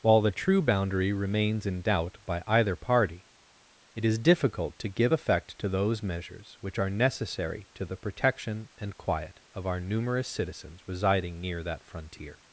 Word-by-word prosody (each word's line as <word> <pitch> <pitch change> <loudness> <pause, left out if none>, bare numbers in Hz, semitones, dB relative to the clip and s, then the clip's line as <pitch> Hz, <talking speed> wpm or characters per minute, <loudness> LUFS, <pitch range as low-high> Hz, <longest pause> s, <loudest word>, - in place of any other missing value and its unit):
While 110 0 +8
the 105 0 +3
true 190 - +3
boundary 95 -5 +2
remains 105 +1 0
in 90 -2 -3
doubt 95 -4 +1
by 85 -2 -3
either 110 -3 +4
party 100 -6 +1 0.6
it 115 - -8
is 110 -1 +3
difficult 135 0 +3
to 110 - -4
give 120 +8 +3
effect 160 - +1
to 105 - -2
those 100 +4 0
measures 85 -3 -8
which 95 -1 -6
are 95 0 +1
necessary 120 +6 -1
to - - -6
the 95 - -8
protection 110 0 -1
and 105 -3 -8
quiet - - -4
of 95 0 -8
our 90 -1 -2
numerous 120 +7 -1
citizens 85 +5 -7
residing 90 -2 +1
near 90 -2 -5
that 85 -2 -6
frontier. 80 -1 -14
100 Hz, 170 wpm, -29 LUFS, 95-110 Hz, 0.6 s, While